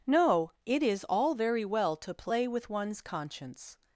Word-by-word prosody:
No, 275 Hz, -, +5 dB
it 260 Hz, +6 st, +1 dB
is 210 Hz, -8 st, +1 dB
all 295 Hz, +12 st, +2 dB
very 230 Hz, -1 st, +1 dB
well 205 Hz, -5 st, 0 dB
to 180 Hz, +3 st, -10 dB
play 235 Hz, +2 st, -1 dB
with 240 Hz, -1 st, -5 dB
one's 210 Hz, 0 st, -4 dB
conscience. 145 Hz, -6 st, -10 dB
220 Hz, 165 wpm, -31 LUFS, 180-245 Hz, -, No